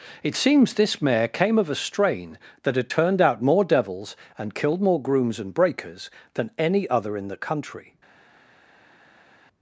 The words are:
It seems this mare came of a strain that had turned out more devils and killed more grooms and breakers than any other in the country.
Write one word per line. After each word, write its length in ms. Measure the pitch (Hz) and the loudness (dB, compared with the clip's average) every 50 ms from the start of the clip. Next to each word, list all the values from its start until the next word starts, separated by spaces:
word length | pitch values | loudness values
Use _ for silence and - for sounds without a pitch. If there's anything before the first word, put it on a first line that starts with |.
| - - - - - | -20 -20 -20 -6 -6
It 120 | 151 - | -6 -4
seems 380 | - - 262 294 285 240 - - | 0 2 4 6 6 4 4 4
this 260 | - 214 208 - - | 0 0 0 0 -2
mare 280 | 151 139 123 113 117 | 0 2 2 2 0
came 320 | 117 - - 175 214 226 220 | -2 0 0 0 2 2 0
of 100 | 196 151 | 0 0
a 60 | 135 | -4
strain 640 | - - - - - 202 185 127 92 90 82 78 - - - - _ - | -6 -6 -6 -2 0 0 0 0 -4 -8 -14 -16 -20 -20 -20 -20 _ -4
that 120 | 143 123 | -2 0
had 140 | 131 123 | 0 -2
turned 340 | _ - - 165 180 196 180 | _ 0 0 2 2 4 4
out 200 | 175 147 123 104 | 4 4 4 2
more 240 | 117 135 160 196 202 | 2 2 4 4 4
devils 500 | 151 165 135 107 98 92 92 104 - - _ - - _ | 4 2 2 2 0 -8 -10 -12 -14 -16 _ -20 -20 _
and 180 | - 110 107 - | -10 -10 -8 -6
killed 260 | - - 147 160 185 | -2 -2 -2 0 0
more 200 | 202 190 180 151 | 2 2 2 0
grooms 380 | 117 131 139 135 123 117 107 117 | 0 0 0 2 2 0 -2 -4
and 140 | 104 95 92 | -8 -6 0
breakers 560 | - 180 175 - - - 85 82 95 - - _ - - _ _ | 2 2 2 0 -6 -12 -14 -16 -16 -18 -20 _ -20 -20 _ _
than 160 | - 117 110 _ | -6 -6 -4 _
any 320 | - 160 160 190 202 147 | -2 0 2 2 0 0
other 300 | - 127 117 98 107 104 | 0 -2 -2 0 -2 -6
in 120 | 101 98 98 | -6 -6 -8
the 80 | 95 | -10
country. 580 | _ - - 160 151 - - - 98 - - _ _ _ _ _ _ _ _ _ _ _ _ _ _ _ _ _ _ _ _ _ _ _ _ _ _ _ _ _ _ _ _ _ _ | _ -6 -6 -6 -6 -6 -8 -14 -18 -20 -20 _ _ _ _ _ _ _ _ _ _ _ _ _ _ _ _ _ _ _ _ _ _ _ _ _ _ _ _ _ _ _ _ _ _